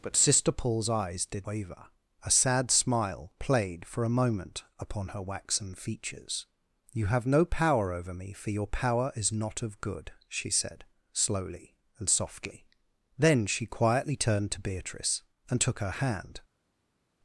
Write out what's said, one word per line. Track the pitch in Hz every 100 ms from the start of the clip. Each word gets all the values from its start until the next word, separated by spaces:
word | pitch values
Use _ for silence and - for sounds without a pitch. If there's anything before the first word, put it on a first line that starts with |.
But | 104
Sister | - 147 139 -
Paul's | - 123 113 117
eyes | 113 92 92
did | - 104 98
waver. | 107 92 - - _ _ _
A | -
sad | - 135 127 131
smile | - - 117 101 69 85 _
played | - 131 98 85
for | - -
a | 113 120
moment | 127 104 80 - - _
upon | - 110 92
her | 110
waxen | 95 95 - - 98
features. | 92 - 110 - - - - - _ _ _ _
"You | 113 101
have | 123 120
no | 143
power | 180 - 165 131 95
over | 87 90
me | 90 98
for | 101 -
your | 104 101
power | - 127 120 131 -
is | 104
not | 110 107 -
of | 113 101
good," | 107 82 - - _
she | - -
said, | - - - - _ _
slowly | - - 98 90 85 - _ _ _
and | 95
softly. | - 85 - 98 - _ _ _ _ _ -
Then | 160 135 101
she | - 113 -
quietly | 113 123 - 135
turned | - 104 101
to | - 101
Beatrice, | 92 - - - - _ _ -
and | 127
took | - -
her | 98 -
hand. | 135 92 - - _ _ _ _ _ _ _ _